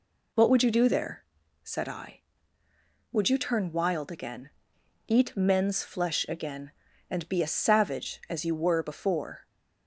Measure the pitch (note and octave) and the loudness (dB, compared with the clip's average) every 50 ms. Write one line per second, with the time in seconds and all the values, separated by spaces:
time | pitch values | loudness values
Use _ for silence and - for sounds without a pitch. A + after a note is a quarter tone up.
0 | _ _ _ _ _ _ _ - A3 - C4 A#3+ B3 A#3+ G#3+ A#3 B3 B3 - C3 | _ _ _ _ _ _ _ 4 6 6 6 4 4 4 4 4 4 4 2 0
1 | - - - - _ _ _ _ _ _ _ _ _ - - - C#3 C3+ B2 G2 | -2 -4 -12 -14 _ _ _ _ _ _ _ _ _ -8 -6 -6 -6 -6 -8 -10
2 | - - - _ _ _ _ _ _ _ _ _ _ _ _ _ _ _ _ _ | -12 -14 -18 _ _ _ _ _ _ _ _ _ _ _ _ _ _ _ _ _
3 | _ _ - A3 G3 - C4 C4+ - - B3 A3 F#3+ E3+ D#3 E3 E3 F3+ F3+ D#3+ | _ _ -2 0 2 2 2 0 0 -2 0 0 0 -2 -2 0 0 0 0 -2
4 | C#3+ - F3 D#3+ - A#2+ A#2+ A#2 C3 D3 _ _ _ _ _ _ _ _ _ _ | -4 -6 -8 -8 -8 -10 -10 -10 -14 -18 _ _ _ _ _ _ _ _ _ _
5 | _ - A3 A#3+ B3 - - G3 F#3 F#3+ F#3+ F#3+ F#3+ G3 G3 - - - - - | _ 2 4 4 4 2 0 0 2 2 4 2 2 0 -2 -4 -8 -8 -4 -4
6 | F3 E3+ D#3 - - - D#3+ E3 - D3 C#3 C#3 C#3+ C#3+ _ _ _ _ _ _ | -2 -2 -2 -4 -4 -4 -6 -6 -6 -8 -6 -8 -10 -12 _ _ _ _ _ _
7 | _ _ F#3 F3 D3+ _ F#3+ F3 D3+ - - - - - G#3+ G#3+ G#3 F3 C#3 C3+ | _ _ -6 -6 -4 _ -2 -2 -2 -2 -4 -2 2 4 4 4 4 0 -2 -8
8 | - - - - - _ F3+ D3+ - E3 E3 D#3 D#3+ F3+ E3+ E3 D#3+ - D3 - | -8 -10 -12 -14 -10 _ -8 -4 -2 -2 -2 0 2 2 2 2 -2 -4 -10 -4
9 | - G3+ F3+ D#3 B2 - - - - _ _ _ _ _ _ _ _ | -2 0 0 0 -4 -8 -12 -16 -20 _ _ _ _ _ _ _ _